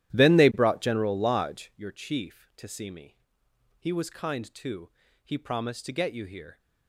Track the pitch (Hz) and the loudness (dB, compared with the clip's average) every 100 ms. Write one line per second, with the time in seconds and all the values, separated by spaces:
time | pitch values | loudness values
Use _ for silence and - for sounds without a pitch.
0 | _ 110 143 170 143 113 113 - 123 110 | _ 6 8 10 8 6 2 2 -2 0
1 | 107 98 113 120 76 - - - 101 - | 0 0 0 0 -2 -8 -18 -16 -16 -14
2 | - 147 87 _ _ - 104 - 104 85 | -8 -6 -6 _ _ -18 -16 -10 -10 -12
3 | 71 _ _ _ _ _ _ _ 165 175 | -18 _ _ _ _ _ _ _ -6 -4
4 | 165 - 165 139 113 - 139 95 85 _ | -6 -8 -6 -6 -8 -10 -8 -8 -12 _
5 | _ _ _ 147 - 120 117 120 - 131 | _ _ _ -8 -4 -4 -4 -8 -10 -6
6 | 175 117 95 95 78 _ _ _ | -4 -6 -12 -12 -16 _ _ _